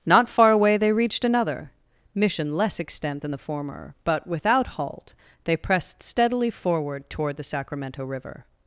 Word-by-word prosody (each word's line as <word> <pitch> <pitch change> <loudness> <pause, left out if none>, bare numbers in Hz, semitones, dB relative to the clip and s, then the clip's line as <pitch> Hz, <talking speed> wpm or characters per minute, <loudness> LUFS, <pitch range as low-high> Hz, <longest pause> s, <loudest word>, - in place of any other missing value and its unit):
Not 240 0 +7
far 225 -2 +7
away 210 -1 +5
they 215 0 +3
reached 230 +2 +1
another 240 -1 0 0.4
Mission 170 -8 0
less 210 -3 0
extent 150 -3 -5
than 150 -1 -6
the 140 - -5
former, 145 -1 -9
but, 160 -2 0
without 215 +9 +2
halt, - - -9 0.3
they 165 -1 +2
pressed 180 0 -2
steadily 240 0 +1
forward 150 -8 -3
toward 150 -2 -4
the 150 - -9
Sacramento 135 -1 -6
River. 130 -1 -10
170 Hz, 160 wpm, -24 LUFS, 145-220 Hz, 0.4 s, Not